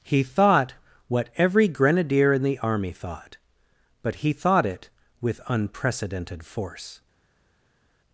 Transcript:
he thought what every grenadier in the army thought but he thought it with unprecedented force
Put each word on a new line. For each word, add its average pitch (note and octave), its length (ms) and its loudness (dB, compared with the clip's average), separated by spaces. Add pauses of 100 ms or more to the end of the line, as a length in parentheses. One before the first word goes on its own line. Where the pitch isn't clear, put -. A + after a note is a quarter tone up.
he C#3 200 0
thought E3 500 2 (340)
what A#2+ 300 -2
every F#3+ 300 4
grenadier C#3 680 2
in C3 100 0
the C#3 160 0
army G#2+ 320 -2
thought - 460 -12 (640)
but A#2 140 -4
he D3 180 -2
thought F3+ 320 0
it F#2 240 -8 (320)
with A#2 240 -4
unprecedented G2 960 -6
force - 580 -12 (1120)